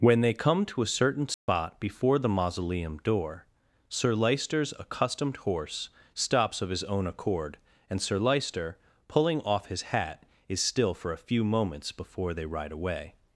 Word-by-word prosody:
When 120 Hz, 0 st, +9 dB
they 120 Hz, -1 st, +5 dB
come 160 Hz, -, +3 dB
to 130 Hz, -, -3 dB
a 115 Hz, -, +1 dB
certain 130 Hz, +6 st, +2 dB
spot 80 Hz, -8 st, -1 dB
before 110 Hz, +7 st, +3 dB
the 125 Hz, -6 st, +1 dB
mausoleum 90 Hz, -3 st, -1 dB
door, 110 Hz, -3 st, -1 dB, 0.4 s
Sir 120 Hz, -3 st, +2 dB
Leicester's 140 Hz, +6 st, +2 dB
accustomed 135 Hz, +2 st, -1 dB
horse -, -, -3 dB, 0.3 s
stops -, -, +3 dB
of 95 Hz, -, -4 dB
his 95 Hz, 0 st, -1 dB
own 100 Hz, -1 st, -1 dB
accord, 85 Hz, -, -3 dB, 0.3 s
and 95 Hz, 0 st, -3 dB
Sir 100 Hz, 0 st, +1 dB
Leicester, 120 Hz, -7 st, +1 dB, 0.3 s
pulling 155 Hz, 0 st, +3 dB
off 100 Hz, -2 st, 0 dB
his 90 Hz, -3 st, -6 dB
hat, -, -, -1 dB, 0.2 s
is -, -, -2 dB
still -, -, +3 dB
for 85 Hz, -, -4 dB
a -, -, -13 dB
few 120 Hz, -2 st, +2 dB
moments 105 Hz, -9 st, 0 dB
before 90 Hz, -2 st, -5 dB
they 80 Hz, -1 st, -6 dB
ride 75 Hz, -1 st, -6 dB
away. 85 Hz, +3 st, -5 dB
105 Hz, 165 wpm, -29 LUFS, 90-130 Hz, 0.4 s, When